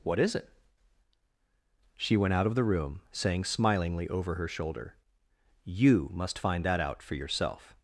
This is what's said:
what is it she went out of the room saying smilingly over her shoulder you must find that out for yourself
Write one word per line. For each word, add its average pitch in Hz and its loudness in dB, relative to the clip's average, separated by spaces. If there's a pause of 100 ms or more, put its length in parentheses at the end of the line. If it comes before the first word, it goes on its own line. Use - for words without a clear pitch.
what 85 0
is 196 2
it - -6 (1500)
she - 2
went 95 4
out 92 2
of 113 0
the 123 2
room 85 0 (100)
saying 92 -2
smilingly 87 0
over 90 -4
her 85 -4
shoulder 78 -8 (680)
you 98 4
must 90 -6
find 87 -2
that 90 2
out 71 -4
for - -6
yourself - -6